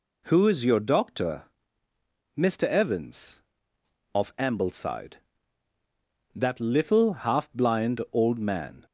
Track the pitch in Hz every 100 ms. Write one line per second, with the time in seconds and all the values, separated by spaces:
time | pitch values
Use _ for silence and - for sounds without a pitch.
0 | _ _ - 165 214 165 120 113 107 160
1 | 240 - 87 76 - _ _ _ _ _
2 | _ _ _ - 185 - - 175 190 92
3 | 65 - - - _ _ _ _ _ _
4 | _ 202 202 - 131 107 92 - 80 57
5 | 50 - _ _ _ _ _ _ _ _
6 | _ _ _ - 127 123 117 135 - 214
7 | 226 139 117 131 - 120 123 113 113 120
8 | - 120 113 120 104 92 71 65 _